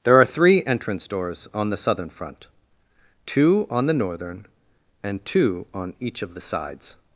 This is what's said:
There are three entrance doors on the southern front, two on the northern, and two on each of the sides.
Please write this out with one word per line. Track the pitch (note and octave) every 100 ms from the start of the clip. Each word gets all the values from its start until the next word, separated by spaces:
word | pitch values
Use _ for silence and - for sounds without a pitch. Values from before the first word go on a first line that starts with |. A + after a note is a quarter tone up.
There | A#2+ C3
are |
three | B2 D#3 F3 F#3+
entrance | - A#2+ - F#2+ -
doors | G2 F2 E2+ -
on | G#2+ G#2
the | G2
southern | - G2 E2
front, | - D#2+ - - _ _ _ _ _ _ _ -
two | C#3 D3+ G3+ -
on | A#2+
the | C#3
northern, | D#3 F#2+ E2+ F2 F2+ G#2 _ _ _ _ _
and | G2+ G2
two | - F#3+ B2+ F2 -
on | G2 F2+ -
each | B2 -
of | F#2
the | E2+
sides. | - F2 D2 C#2+ - - _